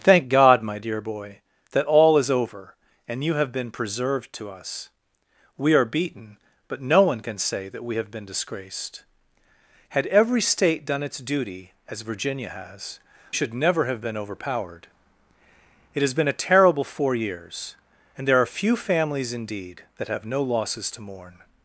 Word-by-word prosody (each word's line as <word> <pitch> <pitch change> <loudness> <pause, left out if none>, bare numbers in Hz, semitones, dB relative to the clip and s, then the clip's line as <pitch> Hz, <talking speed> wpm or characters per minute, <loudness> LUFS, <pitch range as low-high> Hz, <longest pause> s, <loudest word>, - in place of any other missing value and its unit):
"Thank 180 -9 +7
God, 130 -3 +8
my 105 -1 -6
dear 110 0 -5
boy, 105 -2 -10 0.3
that 140 - +2
all 155 +1 +7
is 140 -1 +2
over, 110 -7 -3 0.3
and 120 +4 -6
you 165 +1 0
have 150 -3 0
been 125 -1 -5
preserved 120 +4 -4
to 105 -2 -10
us. 95 -2 -10 0.7
We 155 +3 +3
are 130 - +6
beaten, 115 -6 -5 0.3
but - - -8
no 155 +9 +6
one 135 - 0
can 110 -2 -8
say 95 0 -2
that - - -12
we 120 -1 -5
have 115 - -4
been 110 -1 -11
disgraced. 95 0 -7 0.9
Had 140 - -1
every 225 +4 +4
State 160 -7 +2
done 140 -1 -2
its 145 - -7
duty 110 -9 -6
as 110 - -9
Virginia 115 +3 -5
has - - -12 0.3
should 115 - -2
never 160 +5 +2
have 125 -4 -4
been 115 -2 -5
overpowered. 100 -3 -7 1.1
It 145 - -2
has 140 -2 +1
been 160 0 +1
a 140 - -1
terrible 180 -6 +6
four 135 -2 -2
years, 90 -8 -6 0.4
and 135 - -8
there 130 -2 +6
are - - +2
few 215 - 0
families 155 - -1
indeed 105 -6 -9
that - - -6
have 110 - -5
no 135 +5 -2
losses 115 -4 -2
to 115 - -12
mourn." 90 -3 -17
125 Hz, 170 wpm, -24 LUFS, 105-145 Hz, 1.1 s, God